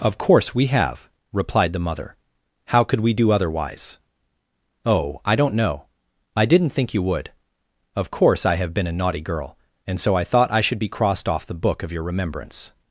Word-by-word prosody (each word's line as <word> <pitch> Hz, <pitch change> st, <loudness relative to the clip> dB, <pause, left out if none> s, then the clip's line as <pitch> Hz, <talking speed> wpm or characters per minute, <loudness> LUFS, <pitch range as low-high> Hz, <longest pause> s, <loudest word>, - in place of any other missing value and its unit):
Of -, -, 0 dB
course -, -, +4 dB
we 130 Hz, +2 st, +3 dB
have," 125 Hz, -, 0 dB, 0.2 s
replied 85 Hz, 0 st, +1 dB
the 95 Hz, -, -3 dB
mother." 85 Hz, -2 st, -6 dB, 0.5 s
How 120 Hz, 0 st, +5 dB
could 110 Hz, -, -1 dB
we 115 Hz, +1 st, +3 dB
do 110 Hz, 0 st, +3 dB
otherwise?"" 85 Hz, -6 st, -2 dB, 0.8 s
Oh, 70 Hz, 0 st, 0 dB
I 105 Hz, -, +3 dB
don't 145 Hz, -1 st, +2 dB
know. 85 Hz, -11 st, -1 dB, 0.5 s
I 110 Hz, -, +4 dB
didn't 170 Hz, -2 st, +5 dB
think 125 Hz, -4 st, -2 dB
you 100 Hz, -, +1 dB
would. 90 Hz, -1 st, -3 dB, 0.7 s
Of -, -, -3 dB
course -, -, +3 dB
I 85 Hz, -, +3 dB
have 90 Hz, -2 st, -4 dB
been 95 Hz, -2 st, -1 dB
a -, -, -4 dB
naughty 90 Hz, -1 st, -2 dB
girl, 80 Hz, -4 st, -7 dB, 0.3 s
and 95 Hz, 0 st, -3 dB
so 95 Hz, +2 st, +4 dB
I 90 Hz, -, +1 dB
thought 125 Hz, +5 st, +3 dB
I 110 Hz, +1 st, +3 dB
should 105 Hz, -, +1 dB
be 110 Hz, -, -3 dB
crossed 100 Hz, -4 st, 0 dB
off -, -, -2 dB
the -, -, -9 dB
book 85 Hz, -, -2 dB
of 80 Hz, -, -7 dB
your 85 Hz, -1 st, -5 dB
remembrance." 90 Hz, -1 st, -4 dB
95 Hz, 200 wpm, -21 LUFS, 85-110 Hz, 0.8 s, How